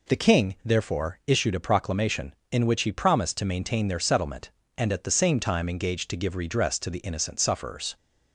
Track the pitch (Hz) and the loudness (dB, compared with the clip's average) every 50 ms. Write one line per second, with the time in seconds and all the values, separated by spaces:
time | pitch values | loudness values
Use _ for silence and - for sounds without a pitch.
0 | _ - 139 - - - 226 156 101 95 92 _ _ 113 113 110 - - 87 73 | _ 0 0 4 6 6 6 6 4 2 -4 _ _ 2 2 2 2 0 -2 -2
1 | 78 82 - _ _ - 135 - - 117 92 87 - - 110 95 - - 95 98 | -2 -4 -6 _ _ 0 0 2 2 0 -2 -2 0 2 2 2 2 0 -2 0
2 | 110 107 - - 67 71 - _ _ _ - 120 120 113 117 - - 110 98 - | 0 0 -2 -4 -6 -10 -12 _ _ _ 0 2 2 2 2 2 0 -4 -4 0
3 | - 190 170 123 87 - - - 104 95 90 90 98 - - 110 107 101 90 85 | 2 2 4 4 2 -2 -2 -2 -2 -2 -2 -2 -2 -2 -2 0 0 0 -2 -2
4 | - - 139 113 85 73 67 62 - - _ _ _ _ _ - 117 107 98 90 | 0 0 2 0 0 -2 -6 -10 -12 -16 _ _ _ _ _ -4 -2 -2 -2 -2
5 | - - - - 185 180 156 117 - 113 90 85 85 85 90 87 98 92 90 87 | -2 -2 0 2 2 2 2 2 0 0 0 0 0 -2 -2 -2 -2 -2 -2 -4
6 | - - - 87 98 92 90 92 87 82 - 117 98 73 - - - - 85 87 | -4 -6 -4 -2 -2 -4 -2 -4 -6 -2 0 0 0 0 0 -4 -6 -6 -6 -6
7 | - 92 82 78 - - - - - - 95 - - 60 - - - - - _ | -6 -6 -4 -4 -6 -6 -2 -2 0 0 0 -2 -4 -12 -10 -8 -8 -10 -10 _
8 | _ _ _ _ _ _ | _ _ _ _ _ _